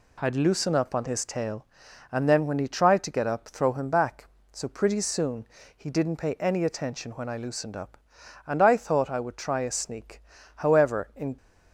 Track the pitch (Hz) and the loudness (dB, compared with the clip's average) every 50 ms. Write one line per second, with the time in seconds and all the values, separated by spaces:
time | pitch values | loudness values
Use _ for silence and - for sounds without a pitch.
0 | _ _ _ - 139 131 123 135 147 175 190 - - 185 160 139 127 - - 123 | _ _ _ -4 -4 -2 0 2 2 2 2 2 0 2 2 2 0 0 -2 -4
1 | 117 131 123 - - - - 123 113 110 107 110 - _ _ _ - - - - | -2 -2 -4 -6 -6 -6 -6 -4 -4 -4 -6 -8 -10 _ _ _ -20 -20 -20 -20
2 | - - - 131 139 143 151 151 156 147 143 143 139 131 - - 180 180 196 190 | -16 -6 -4 0 4 4 4 4 4 0 0 -2 -2 -2 0 4 4 4 4 4
3 | - - - 135 113 113 113 113 _ - - - 139 131 127 139 135 135 151 170 | 0 -4 -4 -2 0 0 -2 -4 _ -18 -4 0 0 0 2 0 -4 0 2 2
4 | 160 123 - - - _ _ _ _ _ _ - - 131 _ - 202 202 208 208 | 2 2 -2 -14 -20 _ _ _ _ _ _ -10 -10 -10 _ 0 0 0 2 0
5 | 196 - - - 160 135 120 113 113 _ - - - - _ _ - 151 135 160 | -2 -4 -2 -2 -2 -2 -2 -8 -12 _ -20 -20 -20 -20 _ _ -12 -2 0 0
6 | 160 165 165 - - 156 - _ 165 185 185 185 170 160 - - 151 127 120 - | 0 0 -2 -4 -4 -4 -4 _ -2 -2 0 0 0 -2 -2 -4 -8 -8 -8 -8
7 | - 120 113 135 123 120 117 117 117 123 113 - - 113 104 98 92 - - _ | -12 -12 -10 -8 -8 -8 -6 -6 -8 -8 -8 -10 -10 -8 -8 -10 -10 -10 -14 _
8 | _ _ _ - - - - - _ - 147 151 190 220 233 220 - - 160 143 | _ _ _ -20 -20 -20 -20 -18 _ -6 2 6 6 6 6 4 0 0 0 0
9 | 131 131 135 123 120 120 - - - - 135 131 127 123 - - - - 117 113 | 2 0 -4 -6 -6 -6 -10 -10 -6 -4 -2 -2 -2 -4 -4 -6 -6 -8 -10 -14
10 | - - - - _ _ - - - - _ - - 151 156 156 147 127 117 107 | -14 -18 -20 -20 _ _ -20 -20 -20 -20 _ -2 2 6 6 6 6 6 2 -4
11 | - - _ - 151 139 131 - _ _ _ _ _ _ | -4 -6 _ -6 -6 -6 -6 -8 _ _ _ _ _ _